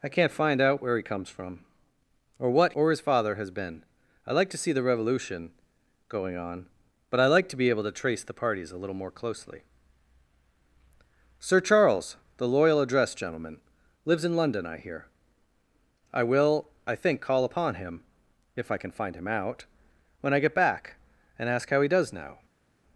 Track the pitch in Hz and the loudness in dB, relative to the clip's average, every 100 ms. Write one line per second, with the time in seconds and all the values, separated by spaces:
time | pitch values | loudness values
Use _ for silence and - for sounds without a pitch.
0 | 143 - 160 - 156 131 135 143 127 117 | -2 2 2 2 0 4 4 2 0 -2
1 | - 101 92 - 92 90 _ _ _ _ | -2 -6 -6 -12 -12 -12 _ _ _ _
2 | _ _ _ _ 127 131 175 143 160 156 | _ _ _ _ 0 4 2 4 2 2
3 | - 127 107 101 98 95 92 80 _ _ | 2 2 2 -4 -6 -6 -8 -10 _ _
4 | _ _ - 139 190 - 185 135 127 120 | _ _ -2 0 0 -2 -2 0 0 0
5 | 110 131 - 90 82 _ _ _ _ _ | 0 -2 -4 -10 -12 _ _ _ _ _
6 | _ 107 92 90 85 87 90 _ _ _ | _ -6 -4 -6 -8 -10 -14 _ _ _
7 | _ 123 131 170 190 131 123 110 104 - | _ 4 6 6 2 0 2 2 -2 -2
8 | 135 110 - - 120 98 85 92 98 95 | -2 -2 -8 -6 -4 -4 -8 -10 -8 -8
9 | 95 - 117 107 - - _ _ _ _ | -10 -8 -8 -8 -12 -20 _ _ _ _
10 | _ _ _ _ _ _ _ _ _ _ | _ _ _ _ _ _ _ _ _ _
11 | _ _ _ _ - 185 185 214 185 98 | _ _ _ _ 2 2 6 6 6 4
12 | - - _ - 123 135 160 151 127 131 | -2 -16 _ -4 0 4 4 4 2 2
13 | 123 - 90 80 80 78 _ _ _ _ | 0 -2 -10 -8 -12 -14 _ _ _ _
14 | 151 165 170 170 156 104 85 80 90 80 | -2 0 2 0 0 -2 -6 -12 -12 -14
15 | - _ _ _ _ _ _ _ _ _ | -14 _ _ _ _ _ _ _ _ _
16 | _ - 117 139 147 151 - _ - 113 | _ -2 2 4 4 2 -2 _ -8 -2
17 | 185 131 - 131 127 175 160 92 90 85 | -2 -2 0 0 2 0 -2 -4 -10 -12
18 | _ _ _ _ _ - - 104 95 - | _ _ _ _ _ -10 -4 -4 -6 -8
19 | 104 87 95 110 98 127 - _ _ _ | -8 -6 -4 -2 -4 -8 -16 _ _ _
20 | _ _ 139 143 151 165 165 90 - - | _ _ -2 2 2 2 2 0 -10 -20
21 | _ _ _ - 117 123 - 139 143 185 | _ _ _ -6 -2 -2 0 2 4 2
22 | 135 92 71 - _ _ _ _ _ | 0 -6 -14 -18 _ _ _ _ _